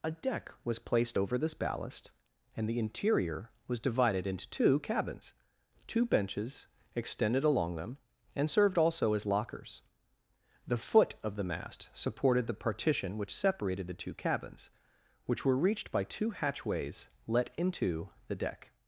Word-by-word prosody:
A 160 - -1
deck 220 +10 -4
was 115 -1 -1
placed 120 -1 +1
over 100 +6 +2
this 155 +3 0
ballast, - - -4 0.4
and 110 -1 -2
the 115 +1 0
interior 110 - 0 0.2
was 120 -2 -2
divided 115 -7 +2
into 95 0 -4
two 135 - +5
cabins; 185 +10 -3 0.6
two 235 +1 +3
benches 105 - 0 0.3
extended 125 +6 +1
along 85 - +3
them 100 - -7 0.4
and 145 +2 +1
served 200 0 +5
also 160 -9 +4
as 105 0 -1
lockers. 100 +3 -2 0.8
The 120 - 0
foot 220 - +5
of 105 -2 -4
the 100 - -2
mast 85 -3 -5
supported 125 -3 +2
the 120 - -4
partition 110 - 0
which 100 -1 -2
separated 95 - 0
the 90 - -7
two - - -6
cabins, - - -3 0.5
which - - -1
were 130 -1 +5
reached 195 +9 +1
by - - +1
two 220 +2 -2
hatchways 145 -8 -3 0.2
let 120 +2 +2
into 135 - -1 0.2
the - - -3
deck. - - -5
120 Hz, 155 wpm, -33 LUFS, 100-155 Hz, 0.8 s, two